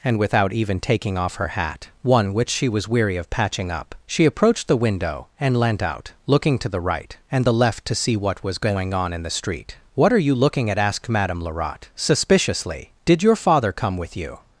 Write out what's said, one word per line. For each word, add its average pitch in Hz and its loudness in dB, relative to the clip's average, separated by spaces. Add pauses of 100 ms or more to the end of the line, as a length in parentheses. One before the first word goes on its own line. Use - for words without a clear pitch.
And 117 2
without 104 2
even 104 -2
taking 104 0
off 90 -2
her 98 -4
hat, - -6 (120)
one 113 4
which 117 0
she - -2
was 104 -2
weary 107 0
of 87 -8
patching 98 -2
up, - -8 (120)
she - 2
approached 220 2
the 131 2
window 87 -2 (120)
and 131 2
leant 113 0
out, 78 -6 (120)
looking 139 2
to 120 -6
the 92 -2
right 85 -4 (160)
and 131 0
the 120 4
left 113 0
to 113 -4
see 113 0
what 98 -4
was 95 -4
going 95 -2
on 90 -2
in 85 -6
the 82 -6
street. - -6 (160)
"What 165 4
are 214 2
you 139 2
looking 123 2
at?" 98 0
asked 104 -2
Madame 92 0
Lerat, 80 -6
suspiciously. - 0 (120)
"Did 165 4
your 220 6
father 143 2
come 92 -4
with 85 -8
you?" 71 -10 (200)